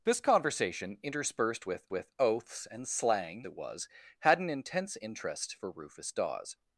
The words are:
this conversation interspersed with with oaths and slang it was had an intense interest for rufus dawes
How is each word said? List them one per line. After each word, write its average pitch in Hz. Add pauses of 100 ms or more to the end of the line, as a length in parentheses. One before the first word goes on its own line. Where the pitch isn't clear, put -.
this 233
conversation 117
interspersed 135
with 90
with 92
oaths -
and 120
slang 104
it 87
was 73 (340)
had 165
an 180
intense 165
interest 107
for 98
rufus 78
dawes 71 (200)